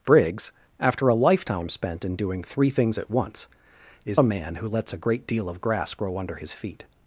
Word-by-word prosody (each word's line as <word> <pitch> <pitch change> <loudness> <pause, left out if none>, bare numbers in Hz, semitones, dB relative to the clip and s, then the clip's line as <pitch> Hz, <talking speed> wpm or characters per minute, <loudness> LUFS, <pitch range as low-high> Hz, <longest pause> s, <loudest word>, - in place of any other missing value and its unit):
Briggs, - - +6 0.3
after 130 +1 +2
a 120 - +6
lifetime 115 - +3
spent 85 +1 -2
in 90 -2 -4
doing 95 -2 -4
three 140 +10 +2
things 125 -5 +2
at - - -7
once, - - 0 0.6
is 105 +7 +4
a 150 - +9
man 95 -8 -2
who 110 +6 -6
lets 110 +1 -1
a - - -7
great 115 +1 -1
deal 115 -5 -2
of 90 0 -9
grass 110 0 -1
grow 95 -3 -5
under 90 -3 -6
his - - -4
feet. - - -11
110 Hz, 210 wpm, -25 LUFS, 90-120 Hz, 0.6 s, a